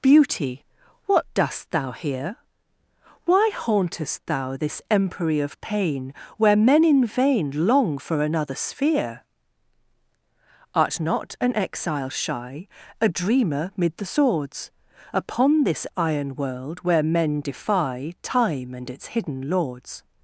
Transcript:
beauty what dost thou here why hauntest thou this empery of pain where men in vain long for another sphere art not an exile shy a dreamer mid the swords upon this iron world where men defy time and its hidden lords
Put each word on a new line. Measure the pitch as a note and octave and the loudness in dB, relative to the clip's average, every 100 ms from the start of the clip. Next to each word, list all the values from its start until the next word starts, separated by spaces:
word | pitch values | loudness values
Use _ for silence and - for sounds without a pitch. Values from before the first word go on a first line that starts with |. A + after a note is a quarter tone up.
beauty | C4 D4+ C#4 - C#3 B2+ _ _ _ _ | 8 6 6 0 -4 -6 _ _ _ _
what | - G4 - | 0 0 2
dost | - D3 - - | 0 0 -2 -4
thou | D#3+ C3+ | -2 -2
here | A#2+ D3+ C3 D3+ A#3 _ _ _ _ _ _ _ - | -6 -4 -4 -6 -8 _ _ _ _ _ _ _ -8
why | - F#4+ A4 | 2 4 2
hauntest | - - G#3 F3+ - D#3 - | 0 0 2 0 -4 -8 -8
thou | - C#3+ C3 C3+ | -4 -4 -4 -2
this | D3+ - _ | -4 -6 _
empery | G3+ G3 - E3 D3+ | 2 2 -2 0 0
of | C#3+ - | -2 -6
pain | - G#3 F#3 C#3 C3 - - - | -6 -2 0 -2 -6 -12 -20 2
where | G#3+ | 4
men | G#3 A3 D4+ | 6 6 6
in | E4 C#4 | 6 6
vain | A#3 - C#4 B3+ D3 C#3+ F3+ | 4 2 2 2 0 0 2
long | C#4 G#3 C#3+ | 2 2 -2
for | - D#3 | -2 0
another | D3+ D#3+ D3+ | 0 0 -2
sphere | C#3 - - D4 D4+ A#2+ A#2+ _ _ _ _ _ _ _ _ _ _ _ _ _ _ _ | -6 -8 -2 0 0 -2 -8 _ _ _ _ _ _ _ _ _ _ _ _ _ _ _
art | E3+ D#3 - | 0 0 0
not | D#3+ F#3+ - - | -2 -2 -4 -2
an | B3 | 0
exile | A#3 F#3+ - - D3 C3+ | 0 -2 -4 -4 -4 -4
shy | - - C3 B2 C#3 G3+ - - - | -6 -4 -4 -6 -12 -14 -20 -20 -2
a | G#3+ | -2
dreamer | E3+ F3 C4 G3 C#3+ F3 - | 0 0 2 2 0 -4 -2
mid | E3+ - | -2 -2
the | |
swords | G3 - C#4 E3+ C#3 - - _ _ _ - | -4 0 2 2 -4 -10 -16 _ _ _ -6
upon | F#3 - - C4+ D#4 | -6 -4 0 2 4
this | A#3 D3+ - - | 2 -2 -6 -4
iron | E3 D3+ C#3 | -2 -2 -4
world | C3 C#3 B2+ C3 F3 | -4 -6 -6 -8 -6
where | F3 E3 | 0 2
men | D#3 E3+ D#3 D3 | 2 2 0 -2
defy | C#3+ - - G3 C#3 B2+ D3 - | -4 -8 -2 0 0 -4 -8 -10
time | - B3+ A3 C#3 B2+ | -4 0 0 -2 -6
and | B2+ B2 | -10 -10
its | B2+ - | -12 -6
hidden | A#3 F3 C3 C3+ | -6 -4 -6 -2
lords | F3+ C#3 B2 - - _ _ | -2 -2 -6 -16 -18 _ _